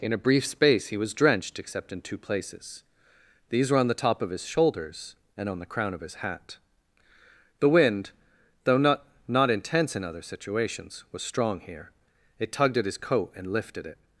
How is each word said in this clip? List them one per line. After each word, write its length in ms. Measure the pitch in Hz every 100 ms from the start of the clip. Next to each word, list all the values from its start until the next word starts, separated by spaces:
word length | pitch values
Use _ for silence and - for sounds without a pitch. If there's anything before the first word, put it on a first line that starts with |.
In 100 | 110
a 60 | 110
brief 300 | 131 139 -
space 400 | - 147 110 -
he 100 | 104
was 160 | 107
drenched, 460 | - 147 107 - -
except 320 | - 98 -
in 100 | 92
two 160 | - 98
places. 680 | - 101 - 85 - - _ _ _ _ _ _ _
These 200 | 120 131
were 80 | 135
on 100 | 123
the 60 |
top 300 | 117 123 110
of 80 | 101
his 120 | 90
shoulders 720 | - - 165 - 80 - - - _ -
and 100 | 101
on 120 | 92
the 60 |
crown 280 | 85 - 104
of 80 | 87
his 140 | 82
hat. 420 | - 101 80 - - _ _ _ _ _ _ _ _ _ _
The 100 | 143
wind, 400 | 170 135 101 95 _ _ _ _ _
though 160 | - 127
not 260 | 143 139 _ _ -
not 240 | 127 131
intense 440 | 104 - 165 156
in 80 | 104
other 200 | 90 82
situations 840 | - 95 - 107 110 - 87 - -
was 100 | -
strong 380 | - - 113 90
here. 300 | - 78 - _ _ _ _ _
It 140 | 110
tugged 260 | - 139 123
at 80 |
his 120 | 98 -
coat 340 | - 127 90
and 200 | - 92
lifted 320 | 107 - 95
it. 140 | 80 - _ _